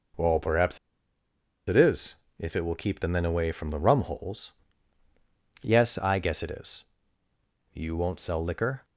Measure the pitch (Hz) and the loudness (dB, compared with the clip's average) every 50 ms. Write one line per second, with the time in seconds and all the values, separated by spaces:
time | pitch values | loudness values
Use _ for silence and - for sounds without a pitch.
0 | _ _ - - 82 85 82 78 - 82 80 82 90 - - - _ _ _ _ | _ _ -6 0 2 2 2 2 0 0 2 2 2 2 0 -8 _ _ _ _
1 | _ _ _ _ _ _ _ _ _ _ _ _ _ - 92 120 165 160 - - | _ _ _ _ _ _ _ _ _ _ _ _ _ 2 6 6 6 6 4 0
2 | - - - _ _ _ _ - 87 82 - 95 82 85 82 - - 101 92 - | -6 -8 -10 _ _ _ _ -8 -8 -4 -4 -2 -2 -2 -4 -2 -2 -4 -2 -2
3 | - 85 87 87 85 85 85 85 82 82 78 - 80 78 73 73 76 107 139 - | -2 0 0 0 0 2 0 0 0 -2 -4 -4 -6 -6 -4 2 4 4 4 4
4 | - - - - - 92 - - - - _ _ _ _ _ _ _ _ _ _ | 2 -4 -6 -8 -8 -10 -10 -10 -12 -14 _ _ _ _ _ _ _ _ _ _
5 | _ _ _ _ _ _ _ _ _ _ _ - - - 110 117 120 - - - | _ _ _ _ _ _ _ _ _ _ _ -10 0 4 4 6 6 4 0 0
6 | - 95 98 95 85 85 76 - 85 78 - - - - - - - _ _ _ | 0 0 0 2 0 -2 -2 -2 -4 -6 -8 -10 -10 -10 -12 -12 -14 _ _ _
7 | _ _ _ _ _ _ _ _ _ _ _ _ _ _ _ 78 78 80 82 82 | _ _ _ _ _ _ _ _ _ _ _ _ _ _ _ -8 -6 -4 -2 -2
8 | 87 90 90 - - - 85 80 82 87 85 - 113 127 135 127 _ _ _ | -2 -2 -2 -4 -4 -2 -2 -2 -2 -2 -2 -2 -2 -2 -2 -6 _ _ _